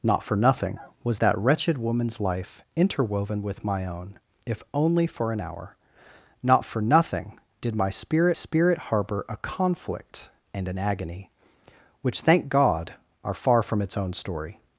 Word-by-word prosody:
Not - - +2
for - - -1
nothing 125 +6 +3 0.2
was 120 -3 -1
that - - +4
wretched 145 - +3
woman's 115 0 -2
life 95 -2 -4
interwoven 105 - +1
with 100 0 -7
my 100 -2 -2
own, 90 +2 -9 0.3
if 115 -3 -5
only 165 +3 +3
for 115 -8 -3
an 110 - -3
hour; - - -10 0.7
not 130 +1 +5
for 110 - -4
nothing 160 +9 +3 0.2
did 115 -2 -2
my 95 -2 +1
spirit 165 - +2
spirit 170 +1 +2
harbor 105 - -2
a 105 - -6
conflict 180 - -4 0.2
and 95 -2 -4
an 90 +1 -4
agony, 95 -2 -4 0.7
which, 125 - -1
thank 165 -2 +5
God, 135 - +3 0.3
are - - -3
far 120 -2 +4
from 105 -1 -1
its 100 0 -3
own 95 -2 -3
story. 80 -6 -6
110 Hz, 160 wpm, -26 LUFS, 100-140 Hz, 0.7 s, not